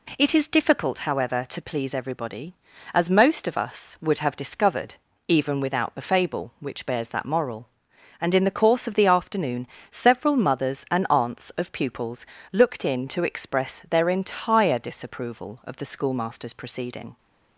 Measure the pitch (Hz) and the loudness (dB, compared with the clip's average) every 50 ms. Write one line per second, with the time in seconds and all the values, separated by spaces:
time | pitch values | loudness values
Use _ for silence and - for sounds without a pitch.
0 | _ - - - 277 277 - 311 285 - - 311 - - 196 - - 139 117 - | _ -16 -2 0 0 4 4 2 2 2 0 2 4 4 2 2 2 -2 -2 -2
1 | - 156 139 139 127 123 127 123 131 _ - 165 _ - - 147 135 131 - 131 | -2 -2 0 0 0 0 0 -2 -2 _ -8 -10 _ -4 -4 -2 -2 -2 -4 -4
2 | 123 131 127 - 117 113 - 104 139 175 - _ _ _ - - - - - 170 | -4 -6 -6 -6 -6 -8 -8 -10 -10 -12 -14 _ _ _ -20 -20 -16 0 0 0
3 | 170 165 185 202 240 294 320 - - 185 - 117 104 - - - - - - _ | 2 6 6 8 8 6 6 0 -4 -2 -2 -2 -4 -4 -6 -12 -12 -12 -14 _
4 | 160 156 147 - 151 147 - - 170 - - - 214 196 143 104 - 113 - _ | 0 0 0 2 2 -2 -2 -2 -8 -8 -2 2 2 2 2 0 -8 -8 -14 _
5 | _ _ _ _ _ - 170 156 139 147 143 139 135 135 135 127 113 - _ - | _ _ _ _ _ 2 2 4 4 2 -2 0 -2 -2 0 -2 -2 -2 _ -10
6 | - - 190 185 185 165 - 98 85 117 _ _ 147 139 - - - - 127 117 | -2 0 2 2 2 0 -2 -6 -8 -8 _ _ -10 -10 -8 -8 -4 -4 -4 -4
7 | 117 - - 117 - - 156 170 156 127 113 107 120 _ _ _ _ _ _ _ | -4 -4 -6 -6 -4 -2 -2 -2 -2 -2 -6 -10 -12 _ _ _ _ _ _ _
8 | _ - - _ 170 170 180 185 190 196 190 - 220 220 240 247 - 233 202 - | _ -20 -10 _ -2 2 2 4 2 2 2 4 4 4 4 2 0 -2 2 4
9 | 208 190 180 180 - - - 196 165 131 123 123 123 _ - - - _ - - | 6 6 4 4 2 -4 -6 -4 -4 -2 -4 -6 -8 _ -16 -20 -20 _ -14 4
10 | - 240 247 - - 196 - 180 185 151 135 127 135 131 135 - - - 180 180 | 4 4 4 6 2 0 2 4 4 2 2 2 0 -2 -2 -6 -4 -2 0 0
11 | 190 - 147 135 120 120 120 - - - - - 180 - - - 151 123 - - | 2 4 4 4 4 0 -4 -8 -12 -8 -6 -6 -6 -6 -4 -4 -4 -4 -2 -6
12 | 123 113 120 - - - - - - - - 196 247 240 - - - 160 131 123 | -6 -6 -8 -12 -16 -18 -20 -20 -16 -6 4 4 4 4 2 -4 -2 -2 -2 -2
13 | 127 135 - 180 175 151 _ - - _ - 131 135 - - - - _ - 165 | -4 -4 -2 -2 -2 -2 _ -4 -6 _ -2 -2 -2 -2 -8 -12 -6 _ 2 2
14 | 165 175 185 190 190 - - - - - 226 226 214 170 131 120 - 123 - - | 2 2 0 -2 -2 -6 -8 -8 -2 2 2 4 4 4 2 0 -2 -8 -10 -10
15 | - 120 - - 123 120 113 - 92 95 110 127 _ - 123 - 143 - - - | -12 -12 -8 -8 -8 -8 -8 -10 -12 -12 -12 -12 _ -14 -10 -10 -8 -10 -4 -2
16 | 143 135 131 123 113 117 - - - 117 - - - 120 - - 123 123 - 113 | -2 -2 0 -2 -4 -6 -6 -10 -12 -12 -12 -10 -10 -8 -8 -6 -8 -8 -8 -10
17 | 110 113 117 _ _ _ _ _ _ _ _ | -12 -14 -16 _ _ _ _ _ _ _ _